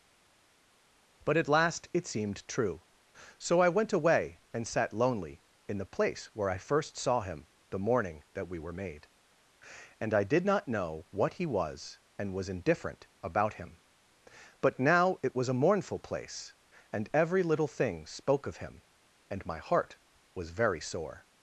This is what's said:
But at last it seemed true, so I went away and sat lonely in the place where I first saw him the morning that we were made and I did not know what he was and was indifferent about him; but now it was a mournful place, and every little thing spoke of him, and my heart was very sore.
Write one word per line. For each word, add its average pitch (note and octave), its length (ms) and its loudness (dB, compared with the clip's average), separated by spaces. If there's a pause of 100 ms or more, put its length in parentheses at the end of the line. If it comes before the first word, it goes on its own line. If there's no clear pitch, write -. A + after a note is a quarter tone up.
(1200)
But D3+ 140 4
at D3+ 100 2
last D#3+ 460 2
it F3 140 0
seemed - 400 -4
true, F#2 340 -2 (560)
so F3 220 2
I F3+ 80 8
went G#3 240 2
away C#3+ 480 2 (120)
and A#2 140 -4
sat - 260 0
lonely G#2 520 0 (240)
in G#2 100 -4
the F#2+ 160 -8
place - 400 -2
where G2+ 160 0
I F#2 80 -2
first - 400 -2
saw B2 240 0
him E2 260 -8 (220)
the G2 80 -4
morning G2 460 0 (100)
that F#2+ 140 -6
we F2+ 100 -8
were D#2+ 140 -8
made E2+ 360 -10 (920)
and G#2+ 160 2
I G2+ 80 6
did D#3+ 240 2
not G3 240 2
know E2 400 -4
what A#2 240 0
he F3 120 -4
was F2 540 -4 (180)
and G2+ 160 -4
was F#2+ 160 -4
indifferent - 560 -2 (160)
about G#2 320 0
him; - 260 -16 (800)
but C3+ 180 4
now F3 440 4
it B2+ 120 -2
was B2 140 0
a B2+ 120 0
mournful D#3+ 400 2
place, - 540 -8 (380)
and G#2+ 220 -4
every E3+ 300 2
little D#3 240 2
thing F2 400 -2
spoke - 400 -2
of F2+ 80 -10
him, D2 260 -14 (480)
and G2 160 -6
my E2 120 -8
heart - 420 -2 (340)
was E2 160 -8
very F#2 300 2
sore. D#2 480 -8 (140)